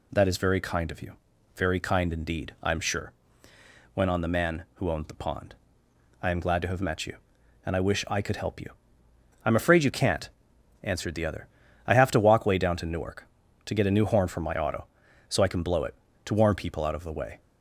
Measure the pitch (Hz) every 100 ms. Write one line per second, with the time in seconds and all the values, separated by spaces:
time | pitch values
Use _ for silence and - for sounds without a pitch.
0 | _ - 98 90 95 95 - 87 82 -
1 | - - _ _ _ - 92 92 - 95
2 | 87 80 80 80 - - 82 82 - -
3 | - _ _ _ - - - - _ -
4 | 95 87 82 87 85 82 - _ 90 78
5 | 78 - 80 71 - - _ _ _ _
6 | _ _ 92 87 87 87 87 92 92 78
7 | - - _ _ _ _ - 92 95 98
8 | - 104 101 104 85 - - - _ _
9 | _ _ _ _ - 113 - 175 135 -
10 | 123 78 - _ _ _ _ _ 107 90
11 | - 80 80 73 - _ _ _ - 120
12 | 131 123 104 110 - 95 90 87 82 82
13 | 58 - - _ _ _ - 107 98 101
14 | 104 110 90 - 80 80 76 62 - _
15 | _ _ _ - 95 92 85 87 60 -
16 | _ _ - 107 107 95 87 - 76 78
17 | 82 78 62 - _ _